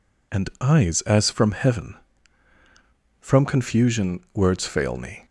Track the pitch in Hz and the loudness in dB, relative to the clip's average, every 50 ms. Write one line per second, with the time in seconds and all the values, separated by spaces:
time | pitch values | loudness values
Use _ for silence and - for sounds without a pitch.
0 | _ _ _ _ _ _ - 98 92 78 _ _ 123 131 156 160 104 85 80 - | _ _ _ _ _ _ -6 -4 -4 -6 _ _ 0 2 4 4 4 2 0 -4
1 | - - 107 107 - - - - 120 107 104 - - - 143 104 - - - - | 0 2 2 2 2 0 0 0 0 0 0 0 0 0 0 -2 -8 -12 -18 -20
2 | _ _ _ _ _ _ _ _ _ _ _ _ _ _ _ _ _ _ _ _ | _ _ _ _ _ _ _ _ _ _ _ _ _ _ _ _ _ _ _ _
3 | _ _ _ _ _ - - 135 139 - - 131 123 - - 113 120 123 113 117 | _ _ _ _ _ 2 2 2 2 2 0 -2 -2 0 2 2 2 2 2 0
4 | 98 92 90 87 _ _ _ 107 98 92 90 - - - - 76 69 64 62 64 | -2 -2 -4 -6 _ _ _ 0 2 2 2 0 -4 -4 -4 -2 -2 -2 -4 -8
5 | 60 - 101 - _ _ | -10 -14 -16 -20 _ _